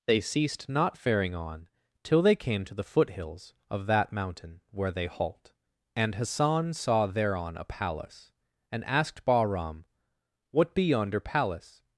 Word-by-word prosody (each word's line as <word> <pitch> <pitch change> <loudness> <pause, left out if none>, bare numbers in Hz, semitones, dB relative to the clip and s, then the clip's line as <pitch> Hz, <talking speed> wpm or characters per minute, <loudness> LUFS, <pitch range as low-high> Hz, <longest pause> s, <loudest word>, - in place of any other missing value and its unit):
They 110 - +6
ceased 150 +5 -1
not 150 +6 +1
faring 100 -7 +1
on 80 0 -10 0.3
till 160 +1 +5
they 210 +3 +8
came 105 - -3
to - - -14
the - - -5
foothills - - -1 0.2
of 100 -1 -5
that 110 0 +3
mountain 85 -4 -7
where 100 -2 -2
they 90 0 -3
halt; 85 - -6 0.4
and 110 -2 +1
Hasan 150 +8 +1
saw 115 -9 +2
thereon 95 -5 -2
a - - -10
palace - - -7 0.4
and 115 - -5
asked 150 +4 0
Bahram, 95 -10 +1 0.7
"What 165 +4 +3
be 190 -1 +3
yonder 105 - +1
palace?" - - -3
105 Hz, 150 wpm, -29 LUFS, 95-145 Hz, 0.7 s, they